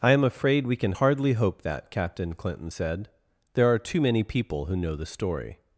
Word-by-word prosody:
"I 125 - +7
am 140 +1 +7
afraid 135 +2 +3
we 125 0 +1
can 115 -5 -1
hardly 135 +7 +3
hope 105 -6 0
that," - - -6
Captain 85 0 -4
Clinton 85 -3 -7
said. 85 +4 -5 0.5
"There 120 -1 +6
are 115 - +4
too 175 - -2
many 120 -6 +4
people 100 - -3
who 95 +2 -2
know 85 -4 -3
the 80 +1 -8
story. - - -5
110 Hz, 210 wpm, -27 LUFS, 85-130 Hz, 0.5 s, I